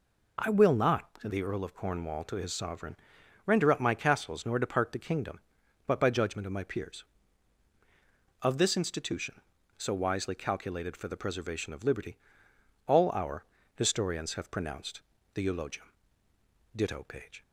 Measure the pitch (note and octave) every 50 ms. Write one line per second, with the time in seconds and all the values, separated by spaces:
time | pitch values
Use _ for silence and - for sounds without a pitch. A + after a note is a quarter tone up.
0 | _ _ _ _ _ _ _ - - A3 G#3+ G3+ G#3 F#3 C#3 G#2+ G#2+ D#3 D#3+ A#2
1 | - _ _ - - G#2+ F#2+ G2 F#2 G2 G2+ G2+ F#2+ F2 _ - - F#2+ F2+ F2
2 | E2+ D#2+ D#2 D#2 E2+ - - G2 F#2 F2+ - - F#2+ E2+ E2+ - E2+ D#2+ - _
3 | _ - - - - - - _ _ - G#3+ A3 D3+ D3 D3 - B2+ A#2+ A2+ -
4 | - D3 D3 - - - D#2+ - - A#2 A#2 B2 B2 - - B2+ A#2 - - A#2+
5 | - - D#3+ D#3 A#2 - - - _ _ _ _ _ _ _ _ _ - B2+ B2
6 | C3+ B2+ A#2 B2 A2+ G#2 - G#2+ G2 G2 F#2+ G2 F2+ - - A2+ D2+ - - -
7 | - _ _ _ _ _ _ _ _ _ _ _ _ _ _ _ _ _ _ _
8 | _ _ _ _ _ _ _ _ - B2+ C3 C#3 F3+ F#3+ - F#3+ E3+ - - -
9 | - - F2 E2+ - - - - _ _ _ _ _ _ _ _ - - G#2 F#2
10 | F#2 F#2 F#2 G2 - - F#2+ - - - G2+ F#2+ - G2 F2 F2 E2+ F2+ - -
11 | - E2+ F2 - - G2+ E2+ F#2 E2 F2 E2 D#2+ - - D#2 D#2+ G2+ C3+ C3+ A2
12 | - E2+ - _ _ _ _ _ _ _ _ _ _ _ _ _ _ - C3+ E3
13 | F3+ - - G2 F2 D2 D2 - _ _ _ _ _ _ _ - A#2+ - - -
14 | G2+ F#2 E2+ D#2+ D#2+ - - - F2 - - G#2 F2 D2+ C#2 - - - - -
15 | _ _ _ _ _ _ _ G#2+ G2 F#2+ F2+ E2+ D#2 C#2+ - - - - _ _
16 | _ _ _ _ _ _ _ _ _ _ _ _ _ _ - G#2+ G#2+ - D2+ C2+
17 | C2 _ - C2+ - - - - _ _